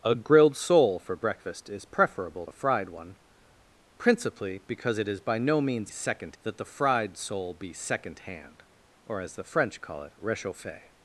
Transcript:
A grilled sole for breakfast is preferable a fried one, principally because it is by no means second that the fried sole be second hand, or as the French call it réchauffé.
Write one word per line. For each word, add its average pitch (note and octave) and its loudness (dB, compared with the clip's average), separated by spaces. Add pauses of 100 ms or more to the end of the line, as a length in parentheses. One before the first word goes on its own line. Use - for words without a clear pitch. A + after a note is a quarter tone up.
A A#2 4
grilled D3 8
sole B2+ 6
for F#2 -6
breakfast F#2+ -6
is G2+ -10
preferable F2+ -2
a - -12
fried A2+ -2
one, E2+ -14 (800)
principally G#2 0
because A#2 -2
it G#2 0
is G2 -4
by A2+ 0
no D3 2
means A#2+ -2
second - -6
that A2 -6
the A2 -6
fried A#2 0
sole F#2 -6
be F2 -12
second - -6
hand, D#2 -16 (440)
or G#2+ -6
as F2+ -10
the F#2 -10
French C3 -2
call D2 -10
it D2 -16
réchauffé. - -8 (140)